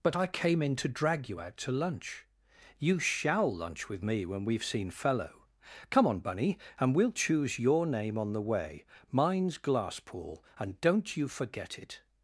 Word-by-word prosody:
"But 175 0 +3
I 185 +1 +2
came 170 -3 +2
in 140 -3 0
to - - 0
drag 150 +1 0
you 95 -5 -8
out 85 - -12
to 130 - -4
lunch." 160 +3 -3 0.5
"You 175 +4 +2
shall - - +2
lunch 85 +1 -7
with 100 -2 -7
me 105 -2 -1
when 100 +3 -5
we've 115 0 0
seen 100 -7 -2
fellow. 85 - -2 0.4
Come - - +7
on, - - 0
Bunny, 195 0 -1 0.2
and 130 +1 +3
we'll 220 +6 +5
choose 150 - +1
your 160 +8 +4
name 110 -6 -2
on 105 -1 -2
the 105 0 -2
way. 80 -9 -3 0.3
Mine's 175 +4 +2
Glasspool, 125 -7 -3 0.2
and 95 -1 -7
don't 190 +2 +3
you 145 -2 0
forget - - -7
it." - - -14
130 Hz, 180 wpm, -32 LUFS, 105-170 Hz, 0.5 s, Come